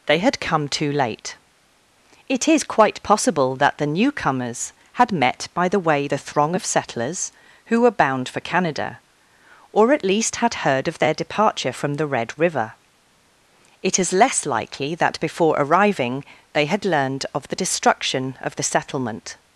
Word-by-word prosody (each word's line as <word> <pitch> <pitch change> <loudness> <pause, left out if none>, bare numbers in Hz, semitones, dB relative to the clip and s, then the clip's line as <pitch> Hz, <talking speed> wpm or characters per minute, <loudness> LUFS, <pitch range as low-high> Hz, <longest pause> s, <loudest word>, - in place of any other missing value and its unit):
They 150 +1 +5
had 275 +9 +1
come 155 -3 -1
too 145 +1 -1
late. 135 -7 -3 0.9
It 265 0 -1
is 315 -3 +5
quite 215 -2 +3
possible 205 - +2
that 140 +1 +3
the 150 - -2
newcomers 145 - -1 0.2
had 245 -2 +3
met 130 -10 0
by 180 +1 +1
the 205 - +1
way 150 -6 +1
the 145 0 -3
throng 150 +5 -1
of 185 - -3
settlers 150 +11 -2 0.3
who 230 +1 +2
were 245 0 +6
bound 130 - +1
for - - -7
Canada, 170 -3 -2 0.7
or 220 +7 +5
at 300 - +2
least 200 +4 +1
had 235 -1 -1
heard 135 0 +1
of 165 - -6
their 155 - +2
departure 165 -4 0
from 145 +3 -4
the 155 +1 -2
Red 130 -1 -4
River. 145 -10 0 1.1
It 190 +1 +2
is 185 0 +1
less 195 - +4
likely 145 +2 -4
that - - 0
before 165 -1 +1
arriving 145 -5 +2 0.3
they 150 -1 +3
had 205 +4 -2
learned 135 -7 0
of 145 - -6
the - - -6
destruction 135 - 0
of - - -7
the - - -6
settlement. - - -3
160 Hz, 165 wpm, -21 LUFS, 140-200 Hz, 1.1 s, were